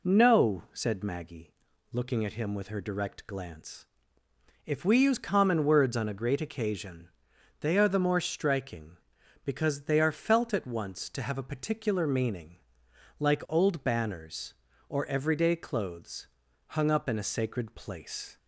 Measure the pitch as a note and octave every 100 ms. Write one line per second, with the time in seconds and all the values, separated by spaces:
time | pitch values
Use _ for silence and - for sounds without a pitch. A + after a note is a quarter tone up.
0 | F3 G3+ A#3+ A3 A#2 F#2 - - A#2+ G2
1 | G2+ F2 E2 E2+ D#2+ _ _ _ _ A#2+
2 | B2+ A#2 G#2 G#2+ G#2 G2+ - G#2+ F#2+ G2+
3 | G2+ - - G2 F2 D#2+ - - - _
4 | _ _ _ _ _ _ - C#3 F3+ A#3+
5 | C#4 B3 - G3+ G3 E3 D3 D3+ C3+ A#2
6 | G#2+ G2+ A#2+ C#3 D#3 - A2 G2+ F#2+ E2+
7 | E2+ _ _ _ _ _ D3 F#3 G#3 F#3+
8 | F3+ F3+ - - D3+ C3+ C3 E2 D#2 F2+
9 | _ _ _ _ - B2+ D#3 C#3+ - D3+
10 | D#3 - - A3+ A#3 G3 B2+ A2+ G2 F#2
11 | - - B2 C3+ C3 C3+ - G#3+ G#3+ F#3+
12 | D#3 C3 B2 F#2 D#2+ F2 _ _ _ _
13 | - _ D3 D3 - D#3+ G3 E3 C3+ A#2
14 | A2 F2 D#2+ - - _ _ _ _ D3
15 | - C3+ C#3+ D3+ E3 E3+ - B2 F#2+ E2+
16 | - - - _ _ _ _ D#3 D3+ D3+
17 | - A2 G2+ - A2+ - A2+ - - E2+
18 | - - - -